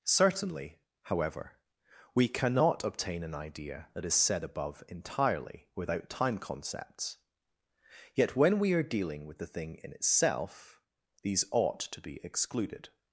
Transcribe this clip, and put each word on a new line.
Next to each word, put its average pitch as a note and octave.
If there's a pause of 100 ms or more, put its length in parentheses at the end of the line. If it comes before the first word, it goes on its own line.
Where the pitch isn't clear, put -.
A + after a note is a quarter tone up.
Certainly, F2+ (240)
however, - (580)
we B2
cannot C3+
obtain F2
an D#2+
idea D2
that -
is E2+
said F2+
above D2+
entirely F2+
without F2
time B2
concepts; - (1000)
yet B2
when E3+
we G3
are E3
dealing D#2
with D2+
the F2
thing D#2+
in -
itself - (440)
these G2
ought G#2+
to -
be E2+
excluded. - (220)